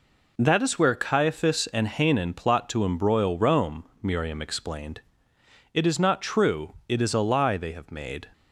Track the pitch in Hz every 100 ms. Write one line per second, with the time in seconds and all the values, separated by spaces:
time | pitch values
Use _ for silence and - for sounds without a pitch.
0 | _ _ _ - 123 185 254 - 147 117
1 | - 143 156 156 165 156 - 113 107 -
2 | 156 127 87 90 127 120 - 117 98 87
3 | 101 113 98 87 113 156 85 76 - _
4 | 98 87 82 76 78 - - 76 76 80
5 | _ _ _ _ _ - _ 156 165 165
6 | 185 - - 220 175 80 76 - - 120
7 | 117 113 104 131 139 95 82 82 71 80
8 | 67 71 - _ _